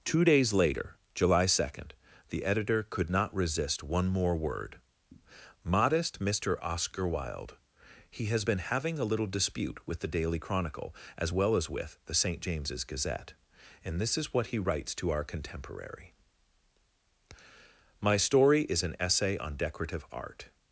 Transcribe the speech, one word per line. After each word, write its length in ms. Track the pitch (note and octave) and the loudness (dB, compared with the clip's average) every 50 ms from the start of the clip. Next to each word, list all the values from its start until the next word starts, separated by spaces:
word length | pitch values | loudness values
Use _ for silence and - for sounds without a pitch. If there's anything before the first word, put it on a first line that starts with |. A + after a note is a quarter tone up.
| _ | _
Two 200 | - - D#3+ E3+ | 2 4 6 6
days 260 | E3 D3+ C#3 C3 A2 | 8 8 6 4 4
later 460 | G#2 G2 F2+ D2+ C2+ - - - - _ _ _ _ | 4 4 4 4 2 -2 -6 -8 -12 _ _ _ _
(July 320 | - F2+ F2 F2+ F2 F#2 | 2 4 6 6 6 6
second) 480 | F#2 - - C#2 C#2 - - - - - _ _ - - - _ _ | 4 2 2 0 -2 -4 -12 -14 -14 -16 _ _ -20 -20 -20 _ _
the 140 | - - - | -6 -4 -2
Editor 400 | F#2+ G2+ A2 G#2+ G2+ A2+ A2 G#2 | 0 0 0 0 0 0 -2 -2
could 260 | _ - - F2 D#2+ | _ -4 -4 -2 0
not 240 | F2+ F#2+ A2 - - | 2 0 0 0 0
resist 480 | F#2+ F2+ E2 - E2+ D2 C#2+ - - - | -2 0 0 0 -2 -2 -2 -4 -6 -4
one 240 | C#2+ E2 F2+ F#2 | -2 0 0 2
more 280 | F#2 F#2 F#2+ F2+ F2 F2 | 2 2 2 2 0 0
word: 440 | D#2+ D#2 C#2+ A#1 G1+ G#1 - - - _ _ _ _ _ _ - - _ - - - - - - _ _ | 0 -2 -2 -4 -4 -8 -10 -12 -18 _ _ _ _ _ _ -20 -20 _ -20 -20 -20 -20 -20 -20 _ _
Modest 560 | E2 F2 G2+ A2+ C3+ D#3 E3 E3 - - - | 0 2 4 4 4 2 0 -2 -4 -6 -2
Mister 420 | G2 G2+ G#2 - - G2+ F2 - - | -2 -2 -2 0 0 -2 -2 -2 -2
Oscar 440 | E2+ E2+ F2 - - - F#2+ F#2 | -6 -4 -4 -4 -4 -4 -2 -2
Wilde. 500 | F2 D#2+ D2+ C2+ A#1 G1+ G1+ - - - _ _ _ _ _ - - - - - _ | 0 -2 -2 -4 -6 -8 -10 -12 -14 -16 _ _ _ _ _ -20 -20 -20 -20 -20 _
He 160 | - - A#2 | -8 -6 -4
has 180 | G#2 A#2 A2+ | -2 -2 0
been 180 | G2+ A2+ G#2 F#2 | 0 0 0 0
having 380 | F2+ - A#2+ C3 C3+ E3 E3 | -2 -2 -4 -2 -2 -2 -2
a 120 | D3+ B2 G#2 | -2 0 0
little 180 | A2 G#2 A2 | 0 0 0
dispute 580 | G2 F#2+ G2 - - - B2 F#2+ C2 - - - | -2 0 -2 -2 -2 -2 -4 -4 -4 -6 -8 -8
with 120 | - E2+ - | -8 -6 -4
the 80 | - | -4
Daily 320 | D#2+ D#2+ E2 D#2+ E2 E2 D#2+ | -2 -2 0 0 0 -2 -2
Chronicle 560 | - - G#2 F#2 F2 D#2 C#2+ - - - - - - - - - | -2 -2 -2 0 0 -2 -6 -8 -10 -10 -12 -16 -20 -18 -6 -4
as 140 | F2 E2+ | -4 0
well 240 | F2+ F#2 F#2+ G#2+ A2+ | 2 2 2 4 4
as 120 | F2+ E2 | 2 0
with 300 | - C#2 - - - - _ _ | -2 -4 -6 -6 -8 -10 _ _
the 80 | - D#2 | -2 -2
Saint 280 | - - F#2+ E2+ - | 0 0 0 -2 -4
James's 420 | - F2+ E2 D#2 C#2+ C2+ B1 B1 - | -4 -4 -4 -4 -4 -6 -6 -6 -6
Gazette 500 | - C2+ C2 - E2 A#1+ - - - - _ _ _ _ - - - - - - | -8 -6 -4 -4 -4 -4 -6 -8 -14 -20 _ _ _ _ -20 -20 -20 -20 -10 -8
and 160 | - E2 F2 | -4 -2 -2
this 180 | G#2+ A#2 - D#3+ | -2 0 -2 -2
is 140 | D3+ - - | -4 0 0
what 140 | B2+ A2 | 0 0
he 120 | - - A2 | 0 -2 0
writes 340 | F#2 F2 D#2 D2 - - - | 0 0 0 0 -4 -6 -8
to 160 | - - F2 | -2 0 0
our 140 | D2+ D2+ D2+ | 0 0 -2
contemporary: 920 | - - D#2+ D2 - - C#2 C2+ - G#1+ G1+ G1+ - - - - - _ _ _ _ _ _ _ _ _ _ _ _ _ _ _ _ _ _ _ _ _ _ _ _ - - - - - - - - _ _ _ _ _ _ | -4 -6 -8 -8 -8 -10 -10 -10 -10 -10 -10 -10 -12 -12 -14 -16 -20 _ _ _ _ _ _ _ _ _ _ _ _ _ _ _ _ _ _ _ _ _ _ _ _ -20 -20 -20 -20 -20 -20 -20 -20 _ _ _ _ _ _
My 180 | G2+ G#2 G#2 | 4 4 4
story 480 | G2+ - - - C3 C3+ C#3+ D3 D3+ D3+ | 4 4 6 8 8 8 8 8 6 4
is 180 | - F2+ E2+ F2+ | 0 0 0 0
an 120 | E2 D2 - | -2 -4 -2
essay 360 | F2 F#2 - - G#2 G2 G2+ - | 0 0 2 2 2 0 0 -2
on 180 | C2 D#2 C#2+ | -4 -6 -2
decorative 480 | C2+ D#2 D#2 - - E2 D#2 - D#2 - - | -2 -2 -4 -2 -6 -6 -4 -4 -8 -8 -8
art. 380 | A#1 A#1+ - - - - - - _ _ _ _ | -10 -10 -10 -10 -12 -16 -20 -20 _ _ _ _